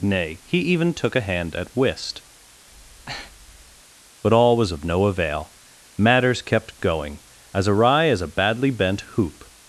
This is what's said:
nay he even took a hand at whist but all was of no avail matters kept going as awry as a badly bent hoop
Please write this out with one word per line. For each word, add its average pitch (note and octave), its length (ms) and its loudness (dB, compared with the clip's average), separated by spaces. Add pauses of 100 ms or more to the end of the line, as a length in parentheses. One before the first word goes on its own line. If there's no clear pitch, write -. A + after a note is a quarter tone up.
nay F2+ 400 -2
he - 140 -2
even E3+ 380 0
took - 200 -4
a B2+ 60 0
hand F2 340 -4
at F2 200 -8
whist - 480 -4 (2000)
but G#2 100 2
all A#2+ 240 6
was G#2+ 140 0
of D2+ 140 -8
no F2+ 220 2
avail D#2 440 -2 (460)
matters B2 440 4
kept - 380 -4
going D2+ 420 -4 (340)
as G2 120 0
awry B2 420 2
as G#2 120 0
a D#2+ 80 -6
badly A2+ 400 -2
bent G2+ 320 -2 (120)
hoop - 380 -4 (180)